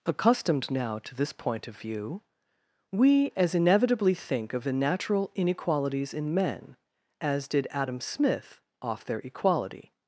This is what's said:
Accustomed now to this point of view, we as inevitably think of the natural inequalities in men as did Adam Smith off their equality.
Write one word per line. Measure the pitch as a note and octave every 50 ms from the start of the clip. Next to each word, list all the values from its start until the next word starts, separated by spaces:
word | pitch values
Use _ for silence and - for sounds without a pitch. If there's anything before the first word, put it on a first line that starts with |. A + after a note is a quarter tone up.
| _
Accustomed | - D3 - - A3 B3+ - - - D3+ C3+ - -
now | C3 C3 B2+ A2+ G#2+ A2
to | - - B2+
this | B2 C#3 -
point | - - - C3 A#2 A2 -
of | A#2+ G#2+
view, | - - A2 A2 G#2+ G#2 A2+ D#3+ G#3+ _ _ _ _ _ _ _ _ _ _ _ _ _ _
we | - F#3+ B3+ C#4 C#4+ C#4 C#4 - _
as | - F3+ E3 F3+
inevitably | F3 E3+ F3 F#3+ G#3 A#3+ A3+ B3 G#3 G#3 F#3+ F#3
think | - - - C#3 A#2+ A2 A2
of | - B2 A#2+
the | C#3 C3
natural | C3 C#3 C#3 F3 F#3+ - - G#3 G3 G3 - _
inequalities | - F3+ F3 F3+ - - F3+ D#3 D3 C#3 C#3 C#3 C#3 C#3 C#3 -
in | D#3 D3+ D3+ D#3+
men | F#3 F#3+ D3 G#2 - - - B2 _ _ _ _ _ _ _ _ _
as | - D3 C#3 C#3+ C#3 -
did | - C#3+ C3 -
Adam | - C#3+ C3+ B2+ B2+ B2
Smith | - - - - D4 B3 C3+ G#2 - - - _ _ _ _ _
off | - A#2+ A2 - -
their | - A#2 G#2+
equality. | - C3 _ - - G3 F3+ C#3 G2 G2 - - - _ _ _ _